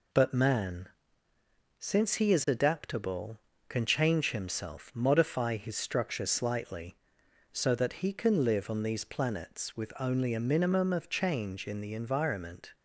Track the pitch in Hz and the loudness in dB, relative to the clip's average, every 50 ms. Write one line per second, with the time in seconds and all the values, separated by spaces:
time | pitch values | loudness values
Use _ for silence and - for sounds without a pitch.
0 | _ _ _ 139 131 - - 123 127 139 131 117 98 92 87 90 92 - _ _ | _ _ _ 4 4 4 4 2 4 4 4 2 0 -2 -6 -8 -12 -14 _ _
1 | _ _ _ _ _ _ _ _ _ _ _ _ _ _ _ _ - - - 202 | _ _ _ _ _ _ _ _ _ _ _ _ _ _ _ _ -8 0 2 2
2 | 220 214 - - 220 208 196 151 - - 127 117 143 147 165 - - - - 113 | 2 2 0 0 4 4 4 4 4 0 2 4 2 2 2 0 -6 -6 -6 -4
3 | 98 95 92 90 90 104 110 - _ _ _ _ _ _ - 127 113 - - - | -2 -2 -4 -4 -6 -8 -12 -14 _ _ _ _ _ _ -2 -2 0 0 2 2
4 | 156 160 165 160 147 - - 107 95 87 - - - 82 73 73 - - _ 117 | 4 4 4 2 0 -2 -2 -4 -4 -4 -6 -6 -6 -8 -10 -12 -16 -12 _ 0
5 | 120 135 147 160 156 - - 131 120 117 113 104 - 113 104 - - - - 131 | 4 6 6 6 4 4 2 -2 0 0 0 -2 -4 -6 -6 -6 -6 -2 -2 -2
6 | 113 - - - 104 - - - 120 120 120 120 - - 95 85 82 92 - _ | -2 -2 -4 -4 -2 -2 -2 0 0 0 -2 -2 -4 -6 -10 -10 -10 -12 -14 _
7 | _ _ _ _ _ _ _ _ _ _ - - - 135 123 117 127 123 - - | _ _ _ _ _ _ _ _ _ _ -10 -2 0 0 2 2 2 -2 0 -4
8 | - 196 196 - - 226 214 170 131 117 110 101 95 - 110 110 107 110 113 107 | -4 -4 -4 0 2 2 4 4 4 4 4 2 0 -2 -2 -2 0 0 -2 -4
9 | - _ - - 139 123 107 87 82 - _ - - - - 113 110 - - - | -6 _ -4 -2 -2 -2 -2 -4 -8 -10 _ -10 -10 -10 -6 -6 -8 -8 -6 -4
10 | 131 127 127 131 127 123 117 113 117 123 147 165 180 180 185 190 185 190 185 170 | -2 0 0 0 0 0 0 0 0 2 2 2 2 2 2 2 2 0 -2 -4
11 | - - - - - 180 160 123 104 98 92 98 - - 104 104 104 104 107 110 | -4 -4 -4 -2 0 0 0 -2 -2 -4 -6 -6 -6 -6 -6 -6 -6 -6 -6 -6
12 | 117 113 131 143 156 156 113 95 85 82 90 - - - - _ | -4 -2 -2 0 0 -2 -2 -4 -6 -10 -12 -14 -16 -20 -20 _